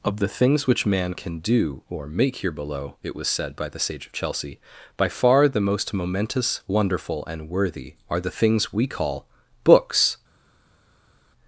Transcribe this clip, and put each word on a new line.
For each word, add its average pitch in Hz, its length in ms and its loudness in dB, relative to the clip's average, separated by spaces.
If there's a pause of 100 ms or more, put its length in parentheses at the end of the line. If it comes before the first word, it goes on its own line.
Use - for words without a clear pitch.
"Of 104 140 -2
the 101 100 0
things 139 380 2
which - 220 2
man 92 260 0
can 85 260 -8
do 82 480 0
or 76 200 -8
make 101 300 -2
here 90 140 -4
below," 73 520 -6
it - 140 -8
was 76 100 -6
said 71 300 -6
by 76 120 -6
the 80 120 -12
sage - 260 -6
of - 80 -20
Chelsea, - 480 -6 (380)
"by 95 100 4
far 135 400 6
the 113 140 0
most 101 320 0
momentous, 95 720 -2
wonderful, 95 580 0
and 80 240 -8
worthy, 85 460 -2 (160)
are 87 100 2
the 87 100 -4
things 110 440 2
we 113 120 2
call 73 400 -4 (380)
Books! - 540 6 (1300)